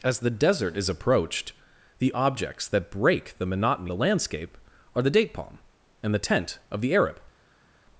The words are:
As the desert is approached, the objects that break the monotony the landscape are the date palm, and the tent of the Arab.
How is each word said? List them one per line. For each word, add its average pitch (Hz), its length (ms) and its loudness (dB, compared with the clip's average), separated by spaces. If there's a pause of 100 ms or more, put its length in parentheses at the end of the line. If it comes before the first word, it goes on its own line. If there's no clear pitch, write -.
As 127 160 0
the 120 120 2
desert 113 460 2
is 98 120 0
approached, 92 640 0 (460)
the 127 120 2
objects 127 580 -2
that 98 220 0
break 113 480 0
the 95 80 -2
monotony 95 460 -2
the 87 80 -4
landscape 123 640 -2 (360)
are 120 80 0
the 135 100 2
date 208 220 2
palm, - 260 -12 (440)
and 107 100 0
the 104 60 2
tent 101 400 0 (120)
of 104 100 -6
the 127 120 0
Arab. 117 280 2 (800)